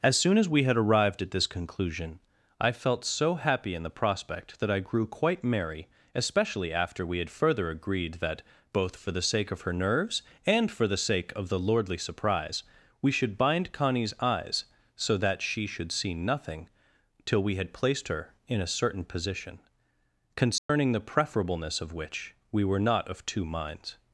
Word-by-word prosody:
As 130 Hz, -1 st, +7 dB
soon 190 Hz, +5 st, +7 dB
as 215 Hz, -5 st, +4 dB
we 150 Hz, -3 st, +6 dB
had 125 Hz, -2 st, +4 dB
arrived 105 Hz, -3 st, +5 dB
at -, -, -4 dB
this 95 Hz, -1 st, +3 dB
conclusion, 85 Hz, -2 st, -5 dB, 0.4 s
I 115 Hz, -, +4 dB
felt 120 Hz, 0 st, -1 dB
so 155 Hz, +7 st, +2 dB
happy 130 Hz, -, 0 dB
in 80 Hz, -, -7 dB
the 80 Hz, -, -9 dB
prospect -, -, -2 dB
that 110 Hz, -, +1 dB
I 100 Hz, -, +2 dB
grew 110 Hz, +4 st, 0 dB
quite 160 Hz, +10 st, 0 dB
merry, 90 Hz, -11 st, -2 dB, 0.3 s
especially 120 Hz, -, +1 dB
after 85 Hz, +2 st, -1 dB
we 90 Hz, +1 st, -2 dB
had 85 Hz, -, -3 dB
further 155 Hz, -, +2 dB
agreed 85 Hz, 0 st, -3 dB
that, 80 Hz, -2 st, -3 dB, 0.3 s
both 95 Hz, -2 st, 0 dB
for -, -, -7 dB
the 90 Hz, -, -3 dB
sake 100 Hz, +3 st, +2 dB
of 95 Hz, -, -6 dB
her 90 Hz, -, -2 dB
nerves 115 Hz, -, +1 dB, 0.2 s
and 220 Hz, +2 st, +5 dB
for 115 Hz, -, +1 dB
the 100 Hz, -1 st, 0 dB
sake 90 Hz, -2 st, +1 dB
of 100 Hz, -3 st, -5 dB
the 95 Hz, -, 0 dB
lordly 100 Hz, -2 st, +1 dB
surprise, -, -, -1 dB, 0.4 s
we 140 Hz, -, +4 dB
should 125 Hz, -5 st, 0 dB
bind 155 Hz, +8 st, +3 dB
Connie's 125 Hz, -7 st, +1 dB
eyes 125 Hz, -1 st, +1 dB, 0.3 s
so -, -, +2 dB
that 95 Hz, -2 st, +1 dB
she 110 Hz, +1 st, -1 dB
should 85 Hz, -5 st, -5 dB
see 100 Hz, -3 st, 0 dB
nothing 85 Hz, -, -3 dB, 0.6 s
till 100 Hz, -, +3 dB
we 100 Hz, -1 st, 0 dB
had 95 Hz, -2 st, -4 dB
placed 135 Hz, +1 st, 0 dB
her -, -, -5 dB
in 120 Hz, -5 st, -1 dB
a 85 Hz, -1 st, -1 dB
certain 100 Hz, -7 st, 0 dB
position, 90 Hz, +2 st, -6 dB, 0.7 s
concerning 130 Hz, +2 st, +3 dB
the 110 Hz, -, +1 dB
preferableness 95 Hz, -, 0 dB
of 80 Hz, +1 st, -9 dB
which 80 Hz, -2 st, -7 dB, 0.2 s
we 105 Hz, -2 st, +2 dB
were 100 Hz, 0 st, +2 dB
not 115 Hz, -3 st, +2 dB
of 95 Hz, 0 st, -10 dB
two 100 Hz, -5 st, -2 dB
minds. 80 Hz, -1 st, -7 dB
100 Hz, 185 wpm, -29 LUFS, 90-125 Hz, 0.7 s, As